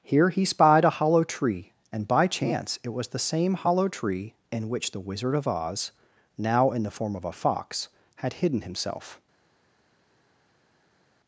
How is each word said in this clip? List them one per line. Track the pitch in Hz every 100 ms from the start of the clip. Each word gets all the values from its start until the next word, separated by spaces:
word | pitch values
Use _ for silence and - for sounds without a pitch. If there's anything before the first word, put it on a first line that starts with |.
Here | - 143 175
he | 185
spied | 190 - 156 156
a | 160
hollow | - 156 165
tree, | 160 - 131 92 - _ _
and | 110 104
by | 127 180
chance | - - 151 - -
it | 123
was | 113 117
the | 127
same | - 160 180
hollow | 185 180 180 190
tree | - 107 92 107 _ _
in | 117 110
which | 123 -
the | 101
Wizard | 92 101 123
of | 147 139
Oz, | 87 80 101 - _ _ _ _ -
now | 110 120 131
in | 120
the | 104
form | - 110
of | 98
a | 87
Fox, | - 147 92 - - - _ _ -
had | 165
hidden | - 180 120
himself. | 92 92 - - - - _ _ _ _ _ _ _ _ _ _ _ _ _ _ _ _ _ _ _ _